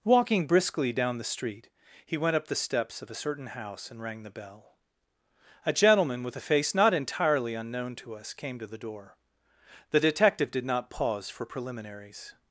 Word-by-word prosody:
Walking 230 -7 +5
briskly 170 -6 +3
down 125 0 -1
the - - -8
street, 115 -1 -5 0.3
he 165 - -4
went 165 +1 +1
up 155 - -1
the - - -3
steps - - -1
of - - -14
a - - -10
certain 145 -3 -5
house 110 -1 -10
and 115 -2 -14
rang 110 -1 -8
the 105 - -14
bell. 100 +1 -16 0.9
A - - +1
gentleman 190 -13 +5
with 125 -1 -7
a - - -8
face 150 -1 +2
not 205 +3 +7
entirely 140 - +1
unknown 125 +2 -6
to 115 -3 -11
us 105 0 -9
came 130 -3 -8
to 115 - -9
the 110 +1 -13
door. 105 -3 -12 0.8
The 150 - +6
detective 155 +1 +4
did 130 -1 -4
not 125 -1 -2
pause 100 -3 -3
for 120 - -8
preliminaries. 110 -5 -11
125 Hz, 185 wpm, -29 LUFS, 110-155 Hz, 0.9 s, not